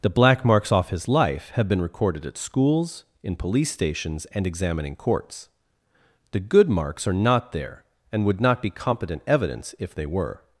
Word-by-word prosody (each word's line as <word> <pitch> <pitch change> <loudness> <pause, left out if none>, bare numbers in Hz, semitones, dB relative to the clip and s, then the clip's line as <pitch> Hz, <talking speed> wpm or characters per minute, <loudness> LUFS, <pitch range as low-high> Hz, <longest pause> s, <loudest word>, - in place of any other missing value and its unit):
The - - +2
black 130 +1 +6
marks 110 -3 +4
off 90 -1 +3
his 90 -3 -6
life - - +2
have 115 -4 0
been 95 -2 +1
recorded 85 - -2
at - - -10
schools, 155 +5 0 0.2
in 95 - -5
police 130 - 0
stations 80 - -4
and 100 -3 -3
examining 85 -5 -4
courts. - - -4 0.8
The - - -2
good 135 - +6
marks 80 -7 -2
are 100 - +1
not 120 +5 +2
there 75 - -8 0.3
and 105 -1 0
would 100 +1 +1
not 125 -1 +3
be 105 - -2
competent - - -4
evidence - - 0
if - - -9
they 75 - -7
were. 90 +4 -4
100 Hz, 180 wpm, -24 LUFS, 85-125 Hz, 0.8 s, black